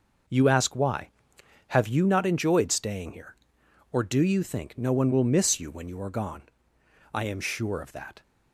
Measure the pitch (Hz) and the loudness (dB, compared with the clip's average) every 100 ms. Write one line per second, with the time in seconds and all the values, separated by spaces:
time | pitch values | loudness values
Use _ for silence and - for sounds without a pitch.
0 | _ _ _ 127 135 131 - 127 139 87 | _ _ _ 4 6 6 2 0 0 -2
1 | - _ _ - _ _ _ 127 107 135 | -8 _ _ -20 _ _ _ 2 2 2
2 | 190 190 190 165 156 175 95 - 104 98 | 4 2 2 0 2 2 2 -2 -4 -6
3 | 87 92 - - _ _ _ _ _ 131 | -8 -14 -20 -20 _ _ _ _ _ -2
4 | 104 127 180 196 - 107 73 - 123 131 | 0 0 2 0 -2 -6 -8 -6 -2 2
5 | 131 131 120 156 190 - 78 82 87 92 | 4 4 4 2 2 -2 -6 -10 -10 -8
6 | 98 107 98 78 - _ _ _ _ _ | -6 -6 -6 -10 -18 _ _ _ _ _
7 | _ 110 107 95 - - 110 92 - - | _ -6 -6 -6 -6 -4 -4 -4 -8 -14
8 | - - _ _ _ | -16 -20 _ _ _